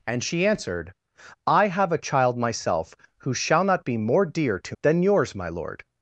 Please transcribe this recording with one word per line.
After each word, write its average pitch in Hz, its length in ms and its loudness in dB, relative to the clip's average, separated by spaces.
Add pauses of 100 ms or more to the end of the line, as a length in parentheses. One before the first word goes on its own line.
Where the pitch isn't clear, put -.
And 117 160 -2
she 175 240 -2
answered, 87 460 -4 (520)
"I 175 220 4
have 190 240 0
a 156 60 0
child 127 400 0
myself 110 580 -2 (240)
who 131 140 -4
shall 160 300 2
not 190 220 0
be 120 120 -2
more 127 280 2
dear 139 340 -2
to - 220 -10
than 165 220 4
yours, 185 320 2
my 90 140 -6
lord." 80 340 -8 (180)